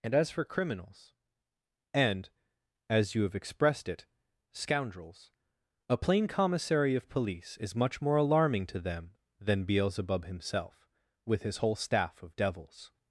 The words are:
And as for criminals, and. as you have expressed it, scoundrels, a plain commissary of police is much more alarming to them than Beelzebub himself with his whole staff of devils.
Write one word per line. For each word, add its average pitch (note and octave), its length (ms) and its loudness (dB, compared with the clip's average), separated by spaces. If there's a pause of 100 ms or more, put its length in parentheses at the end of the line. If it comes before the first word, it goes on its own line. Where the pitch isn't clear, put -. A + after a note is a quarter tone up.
And A2+ 100 -2
as D#3 180 2
for D#3+ 140 -4
criminals, G2 680 -6 (800)
and. G#2+ 360 2 (600)
as A2 260 2
you G#2+ 80 4
have G2+ 120 0
expressed - 520 0
it, - 180 -8 (460)
scoundrels, F#2+ 800 -6 (580)
a B2 80 4
plain G3+ 300 2
commissary D#3+ 680 2
of B2 140 -2
police G2 500 -4
is G2 240 -4
much B2+ 200 0
more D3 160 2
alarming D3 500 4
to F#2 140 -6
them E2+ 340 -6 (240)
than G2+ 240 2
Beelzebub F#2+ 600 0
himself F2+ 640 -8 (360)
with A2 180 0
his G2+ 140 -4
whole A2 180 0
staff - 460 -2
of E2+ 140 -18
devils. F2+ 560 -4 (180)